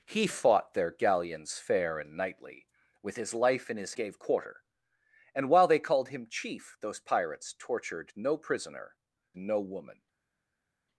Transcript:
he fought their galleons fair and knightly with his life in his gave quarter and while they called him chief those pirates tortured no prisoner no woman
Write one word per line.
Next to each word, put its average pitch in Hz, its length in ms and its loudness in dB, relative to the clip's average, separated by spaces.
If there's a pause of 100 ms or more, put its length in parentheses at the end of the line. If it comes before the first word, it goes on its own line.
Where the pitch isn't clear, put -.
he 214 220 0
fought - 460 4
their 85 180 0
galleons 87 640 0
fair 85 420 0
and 76 180 -12
knightly 65 500 -8 (340)
with 101 140 -8
his 110 180 -6
life 120 360 2
in 113 80 -4
his 95 160 -8
gave 107 260 -6
quarter - 460 -2 (720)
and 135 160 -2
while 175 180 8
they 156 120 6
called 135 280 0
him 127 200 -12
chief - 520 -10
those 104 220 -8
pirates 87 500 -2
tortured 87 640 -6
no 135 220 -2
prisoner 73 580 -8 (380)
no 101 280 -2
woman 85 400 -12 (960)